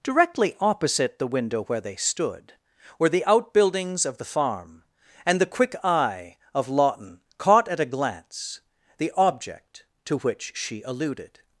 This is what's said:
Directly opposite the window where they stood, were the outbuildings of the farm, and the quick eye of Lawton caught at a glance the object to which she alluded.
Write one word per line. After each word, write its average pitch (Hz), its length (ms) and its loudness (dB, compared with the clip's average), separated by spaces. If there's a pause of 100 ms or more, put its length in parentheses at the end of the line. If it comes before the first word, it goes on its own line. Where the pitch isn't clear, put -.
Directly 294 560 0
opposite 165 600 0
the 127 140 -4
window 113 320 -2
where 113 160 -4
they 101 140 -10
stood, - 580 -6 (440)
were 160 120 2
the 170 160 0
outbuildings 190 800 2
of 131 140 -4
the 120 80 -10
farm, 92 580 -4 (440)
and 180 120 2
the 180 180 0
quick 254 260 2
eye 113 540 0 (180)
of 131 120 0
Lawton 131 540 0 (140)
caught 220 320 4
at 170 120 -6
a 151 60 0
glance 123 720 -8 (380)
the 160 180 -4
object 139 640 -2 (220)
to 143 140 -2
which - 360 2
she - 280 -8
alluded. 131 580 -6 (200)